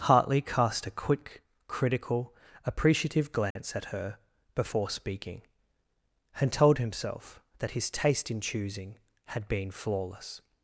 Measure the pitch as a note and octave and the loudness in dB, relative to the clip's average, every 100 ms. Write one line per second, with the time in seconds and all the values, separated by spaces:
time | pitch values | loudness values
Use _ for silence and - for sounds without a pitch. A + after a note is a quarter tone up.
0 | - B2+ - C#3 - - A#2 - - - | 8 6 6 0 0 2 2 0 -6 -8
1 | - C#3+ - - _ _ - - B2+ B2 | 0 0 -2 -20 _ _ -12 -2 0 0
2 | - A#2+ B2 _ - - - - D#3 D#3 | 0 -2 -2 _ -20 -8 -6 2 4 4
3 | D3+ D#3 C#3+ - G2+ - - G#2 - G2 | 2 0 0 -2 -2 -4 -8 -8 -6 -6
4 | G2 - _ _ _ - A#2+ A2 G2+ - | -6 -10 _ _ _ -4 0 0 -2 -4
5 | - G2 - F2 _ _ _ _ _ _ | -6 -6 -8 -12 _ _ _ _ _ _
6 | _ _ _ - C3+ - D3 C#3+ A#2 - | _ _ _ 0 0 6 6 6 0 -4
7 | G#2 - - - _ _ A2 B2 - - | -6 -8 -12 -20 _ _ -6 -4 -4 2
8 | D3 C3 - A2 - A2+ G2+ G2 F#2+ G#2 | 2 2 -2 -4 -4 -2 -4 -6 -10 -16
9 | _ _ - A#2+ G#2 G#2 F#2+ - - G2 | _ _ -8 -8 -2 -4 -4 -6 -2 -2
10 | F#2 F#2+ - - _ _ | -4 -8 -14 -16 _ _